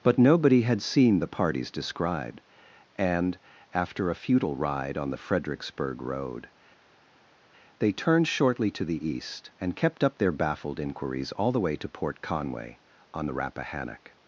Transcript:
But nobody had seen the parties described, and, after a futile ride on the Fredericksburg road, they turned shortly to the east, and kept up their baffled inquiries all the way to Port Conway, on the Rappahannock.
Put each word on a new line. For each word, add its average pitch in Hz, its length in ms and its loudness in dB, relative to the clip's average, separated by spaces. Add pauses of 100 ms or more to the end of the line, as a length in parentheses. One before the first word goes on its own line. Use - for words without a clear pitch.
But 123 140 4
nobody 131 460 6
had 117 180 2
seen 120 380 6
the - 80 0
parties 71 420 -2
described, 76 720 -4 (540)
and, 90 420 0 (360)
after 90 360 -2
a 82 60 -2
futile 101 400 0
ride 69 420 -2
on 71 140 -4
the 64 60 -6
Fredericksburg 71 840 -4
road, 64 480 -6 (1300)
they 107 120 4
turned 160 360 2
shortly 123 440 2
to - 140 -4
the 78 220 -2
east, - 440 -8 (100)
and 90 140 -2
kept - 280 0
up 139 180 0
their 95 140 2
baffled 76 460 -4
inquiries 67 540 -6
all 113 200 0
the 123 80 0
way 78 160 0
to - 120 -10
Port - 320 -6
Conway, 64 580 -6 (340)
on 78 140 -6
the 69 100 -4
Rappahannock. 67 800 -8 (140)